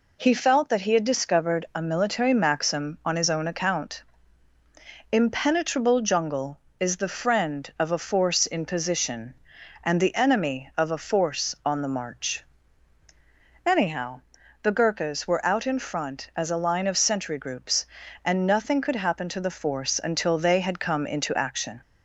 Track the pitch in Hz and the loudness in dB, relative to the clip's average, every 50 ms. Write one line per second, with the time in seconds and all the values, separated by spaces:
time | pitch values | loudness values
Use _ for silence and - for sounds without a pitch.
0 | _ _ _ _ - 254 240 - - 262 254 285 302 _ 233 202 185 208 226 226 | _ _ _ _ 2 2 2 4 4 4 4 4 4 _ 0 0 2 4 4 4
1 | 214 247 254 - - - 185 165 160 170 170 165 165 - _ 165 165 165 160 170 | 4 2 0 0 0 2 2 2 2 2 0 0 -2 -4 _ -4 -2 -2 0 0
2 | 202 208 - - 240 254 262 233 175 151 147 143 - - - 147 147 147 165 - | 0 0 0 0 2 4 4 4 4 2 2 2 0 -2 -2 -2 -4 -6 -8 -6
3 | _ 165 165 170 170 175 160 156 156 165 165 - 185 190 190 156 147 - - - | _ -2 0 0 2 2 0 0 -2 -4 -4 -2 -2 -2 -2 -2 -4 -8 -14 -18
4 | - _ _ _ _ _ _ _ _ _ _ _ _ _ _ - - - - - | -18 _ _ _ _ _ _ _ _ _ _ _ _ _ _ -20 -20 -20 -20 -20
5 | - _ - 226 233 233 226 - - 285 311 349 330 - - 269 226 240 247 254 | -6 _ 2 2 2 2 0 0 0 2 2 2 0 0 -2 0 2 4 4 4
6 | 226 202 190 170 165 156 151 135 135 139 147 _ _ _ _ _ 185 185 185 180 | 4 2 2 2 2 0 -2 -4 -4 -6 -8 _ _ _ _ _ -2 -2 -2 -2
7 | 196 185 - - - 240 233 220 180 151 147 143 139 - _ - 160 160 175 165 | -4 -6 -4 -2 0 2 2 2 2 0 -4 -6 -8 -12 _ -2 0 0 0 -4
8 | - - 208 190 185 180 175 - - - - 165 160 - 180 170 160 175 175 - | -2 -2 0 2 2 2 2 0 -2 -2 -2 -6 -4 -4 -4 -4 -2 -2 -2 -2
9 | - - 120 117 113 123 - - _ - - - - - - - - 170 170 170 | -2 -4 -4 -8 -10 -14 -16 -20 _ -20 -20 -20 -20 -20 -20 -6 -2 0 2 2
10 | 185 185 - - 247 269 262 214 165 143 135 131 135 - _ - 160 156 165 151 | 2 2 2 2 2 4 4 2 2 -2 -4 -6 -10 -6 _ -2 0 0 -2 -6
11 | - - 220 202 180 151 135 - - - - _ _ 147 147 143 143 135 135 127 | -4 0 2 2 2 2 0 -4 -6 -6 -8 _ _ -2 -2 -2 -2 -4 -4 -6
12 | 120 120 117 _ - - - - _ _ _ _ _ _ _ _ _ _ _ _ | -6 -8 -12 _ -6 -6 -6 -8 _ _ _ _ _ _ _ _ _ _ _ _
13 | _ _ _ _ _ _ _ _ _ _ _ _ _ 349 381 349 220 160 156 135 | _ _ _ _ _ _ _ _ _ _ _ _ _ 2 4 4 4 2 0 -4
14 | 123 123 131 131 _ _ _ _ _ - _ _ - 214 202 240 233 220 214 - | -6 -6 -8 -14 _ _ _ _ _ -20 _ _ -2 0 4 4 4 4 4 0
15 | 165 151 147 - - - 175 - - 175 196 226 - 262 262 254 - - - 170 | -4 -4 -4 -6 0 0 0 2 2 2 0 2 0 -2 -2 -2 -4 -6 -6 -6
16 | 151 135 135 - - - _ - 165 156 170 170 170 170 170 180 190 196 185 - | -4 -6 -8 -10 -14 -8 _ -4 -2 -2 -2 0 0 0 0 0 0 0 0 0
17 | - - 220 196 - - 156 139 - 139 127 127 _ - - - - _ - - | 0 0 0 -2 -2 -6 -6 -6 -6 -8 -10 -8 _ -4 -4 -4 -4 _ -18 -20
18 | - - - - _ 175 185 185 185 185 202 220 214 - 285 277 269 - 269 220 | -20 -20 -20 -6 _ 0 2 2 4 4 2 2 2 0 0 0 0 0 -2 0
19 | 185 180 170 - 180 175 - 190 180 185 175 - - 151 139 135 135 - - - | -2 -2 -2 -2 -6 -6 -6 -4 -4 -6 -6 -2 -4 -2 -2 -2 -4 -4 -4 -2
20 | - 165 165 - - 180 165 156 160 175 180 190 180 190 180 - - 175 160 147 | -2 -2 -2 0 0 0 0 2 4 4 4 4 2 -2 -4 -4 -2 -2 -2 -2
21 | 147 - 143 147 139 - - - 135 127 - - - 120 107 123 _ _ _ _ | -2 -2 -4 -4 -2 -2 0 -2 -2 -2 -4 -8 -8 -8 -10 -14 _ _ _ _